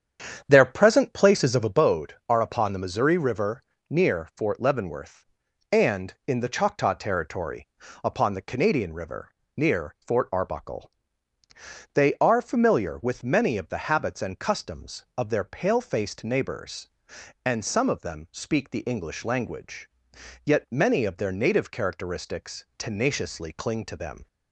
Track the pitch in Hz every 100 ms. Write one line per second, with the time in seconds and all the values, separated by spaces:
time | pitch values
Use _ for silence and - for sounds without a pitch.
0 | _ _ - - - 139 127 - 214 247
1 | 247 - 196 202 139 123 110 123 151 82
2 | 73 - - 117 110 - 104 95 92 95
3 | 139 180 135 110 104 120 _ _ _ 147
4 | 175 87 82 - 107 - 120 131 92 71
5 | - _ _ _ _ _ _ 220 156 98
6 | 92 - - 123 120 - 202 - 107 90
7 | 110 90 80 98 80 58 - _ - -
8 | 110 - 110 95 - 120 196 156 92 80
9 | 80 57 - _ _ - 156 98 73 _
10 | - 120 - 92 92 73 - 57 - _
11 | _ _ _ _ _ - - - - -
12 | 143 - 170 233 - 240 233 160 87 71
13 | 120 123 120 180 226 104 82 82 - 156
14 | 101 - 95 95 - 202 - 76 - -
15 | _ - 113 110 95 - 180 240 - 123
16 | 104 - 110 131 117 69 - - - _
17 | _ - - _ 127 117 - 220 262 110
18 | 90 76 80 - - 151 135 110 - 120
19 | 80 - 107 127 107 71 - - - _
20 | _ - - - - 147 _ 123 214 208
21 | 104 90 101 95 139 208 117 - 95 -
22 | 90 85 - 85 - - _ _ - 101
23 | 135 - 87 - 82 - 120 113 107 87
24 | 82 60 - _ _